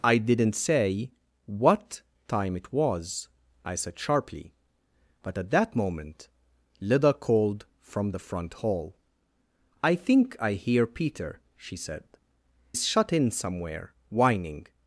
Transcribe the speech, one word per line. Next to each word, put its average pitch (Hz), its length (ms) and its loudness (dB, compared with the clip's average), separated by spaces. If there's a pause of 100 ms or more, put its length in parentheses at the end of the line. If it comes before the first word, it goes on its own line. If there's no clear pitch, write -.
"I 120 140 6
didn't 113 380 2
say 110 560 0 (340)
what 120 560 2 (260)
time 98 280 0
it 90 180 -10
was," 101 540 -2 (360)
I 90 120 -6
said - 240 -8
sharply. - 540 -4 (680)
But 95 160 -6
at 95 140 -6
that 208 240 2
moment 82 540 -4 (500)
Lida 139 340 2
called 107 520 0 (140)
from 101 340 -4
the 92 80 -6
front 87 340 -8
hall. 92 420 -4 (880)
"I 170 120 2
think 254 440 2
I 107 140 -2
hear 120 320 2
Peter," 117 560 -6 (140)
she - 200 -14
said. 76 280 -10 (680)
"Is - 140 -4
shut - 280 2
in 139 180 2
somewhere, 85 600 -8 (160)
whining." 101 580 0 (200)